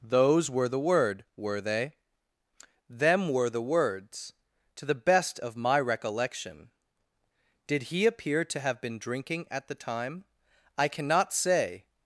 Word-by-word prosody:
Those 135 +7 +4
were 130 -1 0
the 130 +2 -2
word, 135 - +2
were 105 -1 -5
they? 110 +8 -2 1.0
Them 165 +8 +3
were 125 -3 +1
the 115 0 -4
words, 115 - -2 0.4
to - - -13
the 150 +1 +1
best 180 +8 +3
of 120 -2 -8
my 120 +4 +3
recollection. 120 -1 -4 1.0
Did 145 -3 0
he 175 - 0
appear 165 -9 +2
to 160 -2 -4
have 130 -3 -2
been 120 -3 -7
drinking 135 +10 -6
at 135 0 -6
the 145 - -8
time? 125 - -7 0.5
I 140 +1 +4
cannot 160 +6 +1
say. 180 0 +1
135 Hz, 145 wpm, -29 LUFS, 120-165 Hz, 1.0 s, Those